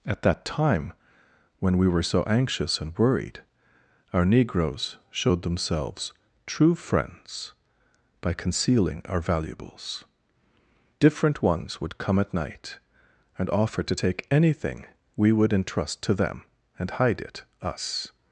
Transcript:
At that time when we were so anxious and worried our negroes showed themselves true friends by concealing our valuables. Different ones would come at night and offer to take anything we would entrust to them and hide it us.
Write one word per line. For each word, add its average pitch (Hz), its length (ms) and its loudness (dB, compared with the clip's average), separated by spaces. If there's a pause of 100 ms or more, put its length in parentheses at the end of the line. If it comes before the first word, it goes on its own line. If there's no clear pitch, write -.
At - 180 -4
that - 220 2
time 143 480 0 (640)
when 92 180 2
we 92 100 6
were 85 160 2
so 90 200 0
anxious - 580 -2
and 80 160 -8
worried 110 440 0 (720)
our 90 120 4
negroes 95 720 2 (120)
showed - 340 0
themselves 85 680 -4 (340)
true 165 300 2
friends - 800 -6 (640)
by 87 140 -2
concealing 87 720 0
our 90 160 -2
valuables. - 800 -6 (960)
Different 151 420 4
ones 82 380 0
would - 180 -8
come 98 220 0
at 101 140 -2
night - 460 -8 (580)
and 92 120 -2
offer 107 340 0
to 92 120 0
take 92 380 -2
anything 139 560 0 (300)
we 107 160 6
would 107 200 4
entrust 95 500 -2
to 107 120 0
them 90 300 -4 (340)
and 92 140 -4
hide 123 280 0
it - 240 -14 (160)
us. - 520 -8 (200)